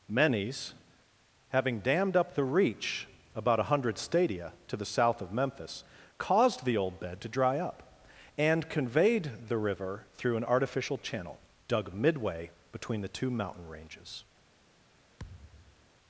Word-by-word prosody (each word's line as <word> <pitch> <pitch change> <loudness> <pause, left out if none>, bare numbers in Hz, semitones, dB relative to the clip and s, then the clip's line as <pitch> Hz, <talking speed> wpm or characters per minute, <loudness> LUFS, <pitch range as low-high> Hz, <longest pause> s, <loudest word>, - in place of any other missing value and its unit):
Menes, 130 +1 +2 0.8
having 130 -4 +1
dammed 180 - +3
up 180 0 +3
the 140 - +2
reach 135 - +1 0.3
about 115 -2 +2
a 110 - +2
hundred 135 -8 +1
stadia 95 - 0
to - - -5
the 105 - -6
south 115 +3 +2
of 100 0 -9
Memphis, 130 +2 -3 0.3
caused 200 - +4
the 120 -3 +2
old 95 -2 -2
bed 90 +2 -9
to 115 - -8
dry 130 +3 +2
up, - - -8 0.3
and 160 +1 +3
conveyed 150 - +2
the 115 - 0
river 100 -1 -4
through 120 -2 0
an 115 - -2
artificial 130 +2 0
channel 110 -5 -8 0.3
dug 105 -5 -1
midway 100 - 0 0.2
between 115 -3 -5
the 95 - -6
two 115 +7 -3
mountain 100 -7 -5
ranges. 80 +1 -13
120 Hz, 140 wpm, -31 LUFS, 100-140 Hz, 0.8 s, caused